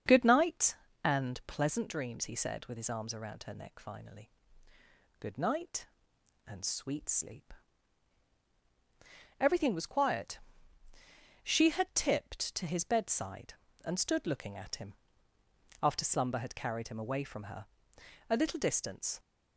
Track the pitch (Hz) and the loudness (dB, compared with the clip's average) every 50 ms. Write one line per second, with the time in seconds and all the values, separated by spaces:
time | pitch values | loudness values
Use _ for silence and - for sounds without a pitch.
0 | _ - 254 254 - 233 240 285 339 349 - _ - - - - - _ _ _ | _ 10 8 10 10 8 8 8 6 2 2 _ 0 0 0 -4 -18 _ _ _
1 | - 165 143 139 131 123 123 - - - - - 147 151 - 233 214 - - 160 | 2 2 2 2 0 -2 -6 -8 -10 -10 -2 0 0 2 2 0 -4 -2 -4 -4
2 | 127 120 117 113 - - 120 - - 107 107 110 - - 120 113 113 - 117 113 | -4 -4 -6 -6 -6 -6 -4 -4 -4 -4 -4 -4 -6 -8 -8 -6 -4 -4 -4 -4
3 | 107 110 117 110 110 107 107 107 - - 104 104 101 98 _ - - 104 104 104 | -4 -6 -8 -8 -8 -8 -10 -10 -10 -10 -10 -10 -12 -14 _ -14 -12 -12 -12 -12
4 | 110 110 98 101 107 _ _ _ _ _ - - - - - - - - - _ | -14 -16 -16 -18 -18 _ _ _ _ _ -20 -20 -20 -20 -20 -20 -20 -20 -20 _
5 | _ _ _ _ - 107 98 120 156 208 277 339 349 _ - - - _ _ _ | _ _ _ _ -8 -8 -4 0 0 0 0 0 -4 _ -10 -10 -10 _ _ _
6 | _ _ _ _ _ _ _ _ _ - 104 90 92 - - - - 135 139 - | _ _ _ _ _ _ _ _ _ -14 -12 -8 -6 -6 -6 -6 -4 -6 -6 -4
7 | - - - - - - - - _ _ - - _ _ _ _ _ _ _ _ | -4 -4 -4 -4 -4 -6 -12 -16 _ _ -20 -20 _ _ _ _ _ _ _ _
8 | _ _ _ _ _ _ _ _ _ _ _ _ _ _ _ _ _ _ _ _ | _ _ _ _ _ _ _ _ _ _ _ _ _ _ _ _ _ _ _ _
9 | - - - - - - _ _ 262 285 349 339 311 269 190 160 - - - 277 | -20 -20 -20 -20 -20 -20 _ _ 4 4 6 6 4 2 2 0 -4 -2 0 2
10 | 285 247 156 107 - - - - - - - - - - - - - - - - | 2 2 2 0 -4 -8 -12 -14 -14 -20 -20 -20 -20 -20 -20 -20 -20 -20 -20 -20
11 | - - - - - - - - _ - - - 311 330 - - 370 - _ - | -20 -20 -20 -20 -20 -20 -20 -14 _ -2 4 6 6 6 6 4 -2 0 _ 0
12 | - 294 170 - - _ - - - - - - 185 143 180 170 - _ 233 226 | 2 4 2 2 0 _ -6 -6 -6 -4 -4 -6 -4 -2 -2 -2 0 _ 2 0
13 | 208 - - - 101 95 95 98 104 - - _ _ _ _ - - - 175 180 | 2 0 -4 -4 -4 -6 -8 -12 -14 -18 -20 _ _ _ _ -10 -6 -4 -2 -2
14 | - - 320 320 - 180 143 - - 104 98 101 95 - - - 110 104 - _ | 2 2 0 0 2 0 -2 -2 -4 -10 -10 -10 -10 -10 -10 -10 -10 -12 -12 _
15 | _ _ _ _ _ _ _ _ _ _ _ _ _ - - - - 147 - - | _ _ _ _ _ _ _ _ _ _ _ _ _ -20 -6 0 0 0 2 0
16 | - - - 156 127 127 120 117 117 127 - - - 123 113 117 113 - 120 110 | -4 0 0 0 0 0 0 -2 -4 -6 -8 -6 -4 -4 -4 -4 -6 -6 -6 -6
17 | 110 110 135 139 143 - - 107 104 101 98 98 107 - _ _ _ _ - - | -4 -2 -2 -4 -4 -6 -8 -10 -10 -8 -10 -10 -12 -14 _ _ _ _ -20 -20
18 | - - - - - - 226 226 311 - - 302 202 160 - - - 104 92 - | -20 -20 -20 -20 -2 0 2 2 2 0 0 0 0 2 2 0 -4 -6 -8 -8
19 | - - - - _ _ _ _ _ _ _ | -6 -8 -8 -8 _ _ _ _ _ _ _